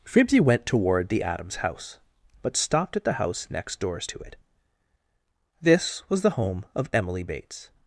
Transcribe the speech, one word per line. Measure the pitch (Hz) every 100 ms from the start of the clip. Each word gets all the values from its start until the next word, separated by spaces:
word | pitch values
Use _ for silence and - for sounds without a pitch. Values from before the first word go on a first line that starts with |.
Fibsy | - 233 254 269
went | 139 120
toward | - 120 92 90 92
the | 110
Adams | 92 85 87 -
house, | 92 - - - _ _ _ _
but | - -
stopped | - 151 185 208
at |
the | -
house | - 87 87 -
next | 82 - -
doors | 95 85 -
to | -
it. | - - _ _ _ _ _ _ _ _ _ _ _ _
This | 165 170 - - -
was | 190
the | 208
home | - 95 90 -
of | - -
Emily | - 90 90
Bates. | 85 73 _ - - _